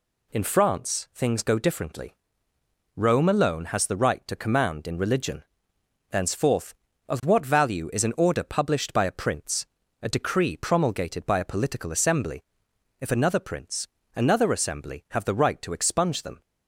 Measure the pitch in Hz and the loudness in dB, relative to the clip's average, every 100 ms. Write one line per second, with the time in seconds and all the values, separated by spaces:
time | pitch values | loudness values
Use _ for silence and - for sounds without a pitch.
0 | _ _ _ 113 98 - 202 90 - - | _ _ _ -4 0 4 4 2 -4 -8
1 | - - 123 113 - 113 170 - 80 - | -8 -4 -2 0 0 2 0 -2 -10 -8
2 | 64 _ _ _ _ _ _ _ _ - | -14 _ _ _ _ _ _ _ _ 0
3 | 113 120 175 202 131 80 85 104 - 95 | 4 4 4 4 2 0 -4 -4 -2 2
4 | 127 101 - - 113 127 113 78 85 85 | 2 0 -6 -6 0 0 0 -2 -6 -2
5 | 98 131 - 71 _ _ _ _ _ _ | 0 0 -2 -8 _ _ _ _ _ _
6 | _ 101 90 - 151 98 - - _ _ | _ -2 -2 0 2 2 -2 -20 _ _
7 | - 135 135 220 135 147 139 92 80 104 | -6 -4 2 2 4 2 4 0 -4 -2
8 | 110 135 175 127 - - 147 147 - 113 | 0 2 2 2 -2 -2 0 -2 0 0
9 | 92 - 120 76 - - - _ _ _ | 0 -2 -4 -4 -6 -6 -6 _ _ _
10 | 120 - - 190 165 80 - 170 143 98 | -4 -4 -2 0 0 -4 0 2 2 0
11 | 87 87 - 98 87 98 135 - 85 80 | -4 -4 0 0 0 -2 -2 -4 -4 0
12 | - 165 80 67 _ _ _ _ _ _ | 2 2 -2 -8 _ _ _ _ _ _
13 | - 120 156 185 - 73 69 - - _ | -2 2 2 0 -2 -10 -8 -10 -10 _
14 | _ - 123 226 220 107 - 76 69 69 | _ 0 2 4 2 2 -2 -4 -8 -12
15 | _ 117 104 101 143 85 - 85 - - | _ -4 -2 2 0 0 -8 -2 -2 0
16 | 175 151 - - _ _ | 0 -2 -8 -16 _ _